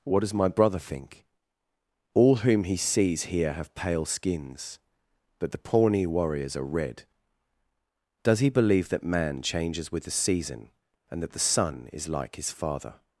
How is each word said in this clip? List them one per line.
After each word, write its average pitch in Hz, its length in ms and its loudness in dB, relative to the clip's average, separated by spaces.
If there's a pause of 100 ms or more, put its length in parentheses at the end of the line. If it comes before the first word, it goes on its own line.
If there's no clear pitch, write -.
What 95 180 2
does 104 120 -4
my 98 140 2
brother 95 320 4
think? - 460 -12 (880)
all 127 240 8
whom 107 280 2
he 92 100 -2
sees 90 480 0
here 82 300 -2
have 78 200 -8
pale 85 320 -2
skins, 73 760 -6 (600)
but 82 120 -4
the - 60 -8
Pawnee 107 480 2
warriors 78 500 -2
are 69 80 -4
red; 71 400 -6 (1200)
does 110 160 4
he 139 100 2
believe 107 400 4
that - 140 -2
man 80 380 -2
changes 82 500 -4
with 82 120 -4
the 87 80 -12
season, 69 600 -4 (380)
and 82 140 -6
that 80 80 -8
the - 80 -12
son 71 540 -2
is 78 160 -10
like 71 260 -4
his - 160 -8
father?" 69 440 -6 (240)